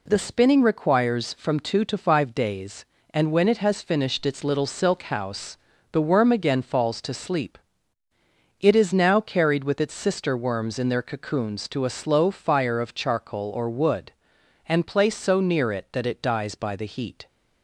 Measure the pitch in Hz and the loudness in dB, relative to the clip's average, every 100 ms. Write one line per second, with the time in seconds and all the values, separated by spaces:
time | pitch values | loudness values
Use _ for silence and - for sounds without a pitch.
0 | - 202 - - 254 277 233 208 - 131 | 0 -2 0 2 4 6 4 2 2 2
1 | 120 120 117 - - 151 - 196 220 196 | 2 -2 -4 -6 -2 -2 0 -2 0 -2
2 | - 151 139 123 110 95 95 - - _ | 2 2 0 -2 -4 -4 -10 -16 -20 _
3 | _ 151 156 160 185 226 208 202 - 156 | _ -2 0 2 2 2 0 -2 -2 0
4 | 131 - 143 - 143 143 139 - 180 180 | 0 -2 -4 -4 -2 -2 -2 0 0 0
5 | - 120 98 101 - - _ _ _ 160 | -4 -6 -6 -10 -14 -18 _ _ _ -2
6 | 156 190 240 233 165 131 - 135 117 113 | 2 4 4 2 2 0 0 0 0 -4
7 | - 127 - 180 110 - _ _ _ _ | -10 -10 -4 -4 -4 -12 _ _ _ _
8 | _ _ _ _ _ _ 196 220 190 190 | _ _ _ _ _ _ 4 6 4 4
9 | 180 208 - 185 160 143 135 139 151 - | 4 4 2 2 2 2 0 -2 -2 -2
10 | 202 - 147 127 123 117 113 110 127 123 | -4 -2 -2 -2 -2 -2 -2 -2 0 0
11 | - 143 - 147 110 104 - 143 127 - | -4 -12 -4 -4 -2 -6 -6 -4 -4 -4
12 | 156 147 180 - - 143 127 117 120 - | 0 2 2 0 -2 0 0 -2 -4 -6
13 | 135 117 - 104 104 110 117 117 156 101 | -4 -4 -4 -6 -6 -4 -4 0 0 0
14 | - _ _ _ _ _ - 165 165 202 | -8 _ _ _ _ _ -2 -2 0 2
15 | 214 - - 190 185 170 120 98 - 131 | 0 0 0 2 2 2 0 -2 -6 -4
16 | 120 - 131 113 104 - 107 98 107 - | -4 -4 -2 -2 -4 -6 -6 -4 -8 -6
17 | 107 - - _ _ _ | -8 -10 -20 _ _ _